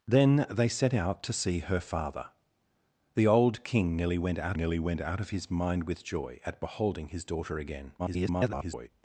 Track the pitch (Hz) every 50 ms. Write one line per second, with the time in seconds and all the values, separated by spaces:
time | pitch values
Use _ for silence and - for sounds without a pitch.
0 | _ - 113 135 139 139 139 147 139 - 107 107 117 117 - - 135 127 127 107
1 | 85 92 98 - - - 113 - - 98 87 85 76 92 98 87 - - - 82
2 | 78 73 69 65 - - _ _ _ _ _ _ _ _ _ _ _ _ _ _
3 | _ _ _ 110 110 107 107 117 120 123 104 - _ - - 117 92 85 82 82
4 | 87 87 87 87 85 92 87 82 76 87 90 80 82 82 85 82 80 85 85 78
5 | 78 78 90 98 104 - 104 92 - - 90 87 87 90 90 90 82 78 85 -
6 | - - 92 80 67 62 62 62 - - 80 _ - - - - 110 104 90 80
7 | 78 76 87 85 - - 85 80 82 - 78 78 73 73 73 69 69 69 - -
8 | 90 90 87 90 90 90 87 90 90 - 82 78 - 85 71 60 58 - _ _